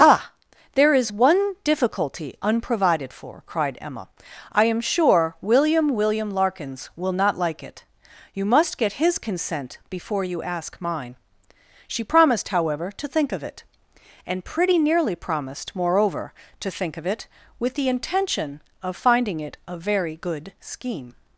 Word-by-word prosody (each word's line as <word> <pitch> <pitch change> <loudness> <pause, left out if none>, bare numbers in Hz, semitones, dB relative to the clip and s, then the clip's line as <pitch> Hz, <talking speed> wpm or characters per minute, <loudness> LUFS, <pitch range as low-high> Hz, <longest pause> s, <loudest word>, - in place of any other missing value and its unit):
"Ah! - - +7 0.4
there 290 +2 +6
is 240 -5 +2
one 340 - +4
difficulty 225 - -1
unprovided 195 - +1
for," - - -15
cried - - -2
Emma. - - -10 0.5
"I 210 - +5
am 225 0 +2
sure 185 - +4
William 300 +8 +4
William 215 -3 0
Larkins 185 -9 -2
will 185 +2 -3
not 195 +2 +2
like 170 -3 -3
it. - - -15 0.5
You 195 0 -3
must 300 +10 +4
get 220 +5 -1
his 345 0 +3
consent 165 - -5
before 195 +2 -4
you 180 -2 -4
ask 175 -1 -6
mine." 155 -8 -5 0.7
She 230 - -3
promised, 310 -6 +5
however, 170 0 -1
to 290 +7 -7
think 295 -1 0
of - - -4
it; - - -10 0.6
and 180 0 -4
pretty 355 +1 +2
nearly 310 - +2
promised, 150 -4 -5
moreover, 185 +3 +1 0.3
to 195 - -3
think 175 -3 -5
of 165 - -9
it, 200 +5 -3 0.3
with 245 +2 -2
the 275 -3 0
intention 250 - -1 0.2
of 185 -1 -5
finding 240 -8 +2
it 150 - -9
a 180 - -8
very 180 -3 -1
good 170 +2 -7
scheme. 135 - -8
200 Hz, 150 wpm, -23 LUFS, 170-255 Hz, 0.7 s, Ah